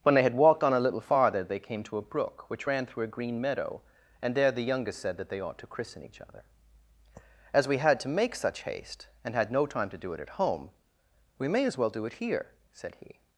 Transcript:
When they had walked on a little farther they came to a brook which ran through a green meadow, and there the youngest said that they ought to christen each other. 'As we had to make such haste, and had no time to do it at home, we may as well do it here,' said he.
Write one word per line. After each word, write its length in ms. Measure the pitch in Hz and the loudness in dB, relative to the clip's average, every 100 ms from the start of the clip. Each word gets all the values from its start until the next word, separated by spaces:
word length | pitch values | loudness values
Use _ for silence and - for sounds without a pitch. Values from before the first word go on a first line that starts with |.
When 120 | 147 | 6
they 80 | 139 | 6
had 100 | 127 | 4
walked 300 | 120 156 156 | 6 6 6
on 100 | 147 | 4
a 60 | 127 | 4
little 220 | 127 98 | 2 -2
farther 420 | - 135 120 98 | 0 4 4 2
they 160 | 90 101 | -4 -6
came 240 | - 107 | -6 -8
to 140 | 107 107 | -6 -8
a 40 | |
brook 480 | 104 151 104 - - | -6 -6 -6 -8 -12
which 180 | 117 | -6
ran 200 | - 135 | -2 -2
through 180 | 127 - | -4 -6
a 40 | 113 | -6
green 340 | 123 120 117 | -6 -6 -4
meadow, 400 | 131 123 - - _ _ _ _ | -2 -2 -6 -8 _ _ _ _
and 140 | 123 | -2
there 160 | 127 139 | 4 2
the 120 | 120 | 2
youngest 360 | 120 131 107 - | -2 -2 -4 -4
said 180 | 98 90 | -6 -6
that 120 | 92 | -6
they 120 | 98 | -6
ought 160 | 90 - | -6 -10
to 80 | - | -12
christen 360 | - 117 - | -8 -8 -10
each 180 | - - | -18 -18
other. 220 | - - - _ _ - _ _ _ - - _ - | -20 -20 -20 _ _ -20 _ _ _ -20 -20 _ 2
'As 140 | 139 135 | 2 4
we 100 | 135 | 2
had 220 | 156 139 | 4 2
to 60 | 131 | 0
make 280 | 165 233 | 0 0
such 260 | - 101 - | 0 -4 -2
haste, 460 | - 50 - - - _ | -8 -10 -12 -18 -20 _
and 100 | 120 | -4
had 160 | 113 107 | -2 0
no 140 | 131 | 0
time 240 | 147 127 98 | 0 -2 -4
to 80 | 90 | -6
do 160 | 92 | -8
it 60 | 80 | -8
at 100 | 73 | -10
home, 420 | - 180 82 69 _ _ _ _ _ _ _ | -2 -2 -2 -8 _ _ _ _ _ _ _
we 100 | 139 | -2
may 180 | 220 | 0
as 120 | 269 - | 0 0
well 120 | 110 | -2
do 160 | 113 | 0
it 80 | 110 | -6
here,' 380 | - 240 156 - _ _ | -6 -4 -4 -6 _ _
said 220 | - 87 - | -14 -14 -14
he. 200 | - - _ | -20 -20 _